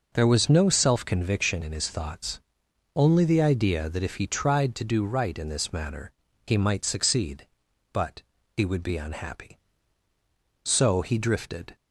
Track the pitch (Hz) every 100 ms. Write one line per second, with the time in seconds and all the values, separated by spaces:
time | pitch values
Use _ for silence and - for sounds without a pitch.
0 | _ - 117 120 - 156 190 - 135 120
1 | - 92 90 101 - 90 80 78 - -
2 | 78 80 - - _ _ _ _ _ -
3 | 147 170 165 160 151 127 104 82 80 90
4 | 92 - 98 - 143 143 139 - 113 113
5 | 101 127 110 80 78 73 - 87 76 73
6 | 71 _ _ _ - 107 101 98 - 98
7 | - 131 80 69 - _ _ _ _ -
8 | 82 - _ _ _ - 95 92 85 82
9 | 76 78 - - - - _ _ _ _
10 | _ _ _ _ _ _ - - 127 92
11 | - 113 113 107 - 87 - - _